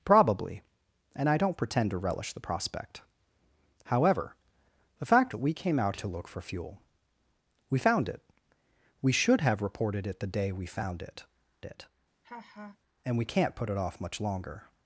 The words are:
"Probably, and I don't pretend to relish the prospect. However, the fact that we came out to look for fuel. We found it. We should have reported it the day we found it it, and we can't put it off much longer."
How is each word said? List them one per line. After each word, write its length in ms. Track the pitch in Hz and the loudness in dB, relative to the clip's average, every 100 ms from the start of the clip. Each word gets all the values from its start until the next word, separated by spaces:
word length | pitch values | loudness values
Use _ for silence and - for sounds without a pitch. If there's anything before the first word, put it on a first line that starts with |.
"Probably, 600 | - 208 147 98 90 - _ _ _ _ _ | 8 8 8 2 -4 -10 _ _ _ _ _
and 140 | - 143 | -2 2
I 80 | 151 | 4
don't 200 | 196 180 | 2 0
pretend 340 | - 120 107 | 0 0 0
to 60 | 92 | 0
relish 360 | 92 - - | 0 -2 -6
the 60 | - | -10
prospect. 600 | - 87 - - - - - _ _ _ _ _ _ _ | -6 -4 -4 -8 -12 -18 -20 _ _ _ _ _ _ _
However, 500 | - 123 165 135 - - _ _ _ _ _ _ | -2 2 4 2 -4 -14 _ _ _ _ _ _
the 60 | |
fact 280 | - 240 254 | 4 4 4
that 80 | - | 0
we 140 | 139 | -2
came 260 | 165 180 147 | -2 0 2
out 180 | 101 | 0
to 120 | - 101 | -2 -6
look 200 | 87 - | -8 -8
for 140 | 90 | -12
fuel. 400 | - 90 80 101 _ _ _ _ _ _ _ _ _ | -8 -8 -8 -14 _ _ _ _ _ _ _ _ _
We 100 | 135 | 2
found 280 | 226 226 113 | 4 2 -2
it. 140 | - _ _ _ _ _ _ _ _ | -6 _ _ _ _ _ _ _ _
We 100 | 135 | 0
should 300 | 127 - 254 | 2 4 4
have 200 | 143 104 | 4 2
reported 460 | 101 - 110 101 98 | -2 -2 -2 -2 -6
it 140 | - | -6
the 60 | 98 | -4
day 240 | 104 98 | -2 -2
we 140 | 95 | -4
found 360 | 90 - 98 87 | -8 -6 -6 -6
it 240 | - - - _ _ _ | -10 -14 -20 _ _ _
it, 220 | - - - _ _ _ _ 240 202 208 208 202 _ _ | -18 -18 -20 _ _ _ _ -20 -20 -20 -20 -20 _ _
and 120 | 131 117 | -4 -4
we 80 | |
can't 300 | 113 190 165 | 0 0 0
put 140 | - 113 | -2 -4
it 80 | 98 | -2
off 240 | 92 - | -4 -6
much 200 | 95 - | -10 -6
longer." 460 | 104 95 87 76 - _ | -4 -4 -8 -14 -18 _